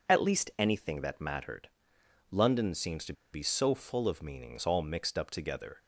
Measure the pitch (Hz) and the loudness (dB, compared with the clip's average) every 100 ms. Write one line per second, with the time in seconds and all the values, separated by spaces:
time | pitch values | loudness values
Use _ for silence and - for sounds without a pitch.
0 | - 185 202 196 - - 107 107 - 73 | 6 4 6 2 -2 2 2 2 -2 -4
1 | 69 - 73 71 - 50 - _ _ _ | -4 -4 -4 -4 -6 -12 -14 _ _ _
2 | _ _ _ 95 117 123 104 82 87 80 | _ _ _ 4 4 4 0 -2 -4 -6
3 | - 73 _ 76 73 - 135 131 - 123 | -8 -12 _ -6 -4 2 2 2 -2 0
4 | 113 82 76 67 60 60 - 90 78 82 | 0 -2 -8 -10 -12 -4 0 2 0 -2
5 | - - 80 - 76 69 - - | -2 -4 -4 -6 -4 -6 -8 -14